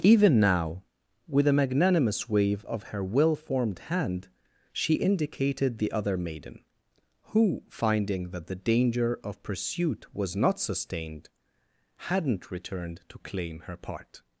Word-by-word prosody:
Even 205 - +8
now" 90 -3 +2 0.4
With 145 -1 +3
a 145 - +6
magnanimous 140 - +3
wave 105 -1 +1
of 115 -2 -5
her 100 -2 -6
well 145 +12 +3
formed 130 - -2
hand 95 - -3 0.4
she 160 - +2
indicated 140 - 0
the 105 -1 -1
other 100 -3 -1
maiden, 80 -4 -8 0.6
who, 220 -3 +2
finding 100 -5 -1
that 90 -3 -8
the 95 - -5
danger 120 +4 +1
of 100 -1 -9
pursuit 140 - -2
was 95 -3 -3
not - - +2
sustained, 80 -2 -3 0.7
hadn't 150 - -2
returned 90 -1 -7
to - - -16
claim 85 -4 -6
her 90 -1 -10
part. - - -12
105 Hz, 135 wpm, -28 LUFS, 95-140 Hz, 0.7 s, Even